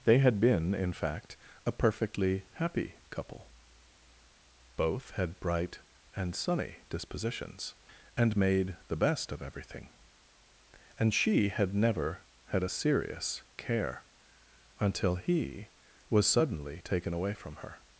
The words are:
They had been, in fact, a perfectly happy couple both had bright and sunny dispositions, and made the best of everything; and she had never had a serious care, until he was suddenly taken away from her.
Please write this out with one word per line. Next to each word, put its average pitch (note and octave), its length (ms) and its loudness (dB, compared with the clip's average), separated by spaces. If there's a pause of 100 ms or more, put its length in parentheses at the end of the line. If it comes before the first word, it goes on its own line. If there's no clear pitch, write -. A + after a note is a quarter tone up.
They A#2 160 8
had B2+ 200 6
been, G2 340 4
in F2+ 200 0
fact, - 440 -6 (280)
a - 60 -2
perfectly G2+ 800 0
happy - 420 -4 (140)
couple - 420 -10 (1300)
both E2 300 0
had F2+ 280 -4
bright F2 420 -2 (340)
and F2+ 200 -2
sunny - 420 -2 (120)
dispositions, - 880 -8 (420)
and A2+ 220 2
made F#2+ 400 2 (100)
the - 80 -4
best D#2+ 380 0
of D2 100 -8
everything; - 500 -12 (1040)
and A2 160 2
she C3+ 360 4
had G2 260 0
never G2 480 0 (240)
had F#2 160 0
a F2+ 60 -2
serious - 760 -2 (140)
care, F#2 480 -4 (760)
until F#2+ 380 0
he G2+ 520 -2 (420)
was G#2+ 160 4
suddenly F2 560 0
taken F2 320 -2
away F#2 180 -2
from D#2 240 -12
her. - 220 -14 (220)